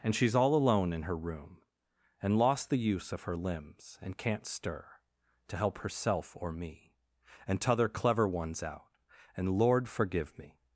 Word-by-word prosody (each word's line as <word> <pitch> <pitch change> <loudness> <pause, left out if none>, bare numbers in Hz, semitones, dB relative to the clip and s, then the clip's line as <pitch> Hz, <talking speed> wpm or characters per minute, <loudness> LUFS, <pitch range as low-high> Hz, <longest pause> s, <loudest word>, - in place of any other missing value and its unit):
And 110 -1 +1
she's 120 0 +3
all 130 +4 +6
alone 105 - +4
in 80 -1 -5
her 85 0 -3
room, 80 -3 -10 0.6
and 100 +2 +2
lost 125 +3 +4
the 140 - +3
use 105 -7 -1
of - - -7
her 90 - -4
limbs 85 -4 -8
and 95 0 -9
can't 110 -3 -3
stir - - -5 0.6
to - - -7
help - - -1
herself - - -2
or 90 - -5
me, 80 -1 -12 0.5
and 95 0 -1
t'other 120 -1 +3
clever 115 -1 +3
one's 85 -3 -4
out, - - -9 0.5
and 90 +1 -1
Lord 120 +5 +4
forgive 90 -9 -2
me! - - -19
100 Hz, 175 wpm, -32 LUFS, 85-120 Hz, 0.6 s, all